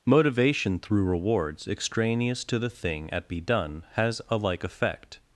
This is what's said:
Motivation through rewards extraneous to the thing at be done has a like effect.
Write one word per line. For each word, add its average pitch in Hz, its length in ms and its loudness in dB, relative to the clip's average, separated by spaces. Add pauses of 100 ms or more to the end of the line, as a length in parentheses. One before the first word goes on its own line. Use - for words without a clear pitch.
Motivation 127 720 4
through 104 240 2
rewards 90 640 0
extraneous 117 800 -2
to 120 140 -2
the 120 100 -2
thing 78 420 -6
at 87 160 -6
be 87 120 -4
done 82 440 -2 (100)
has 113 260 -2 (100)
a 113 80 2
like 98 260 0
effect. - 580 -4 (140)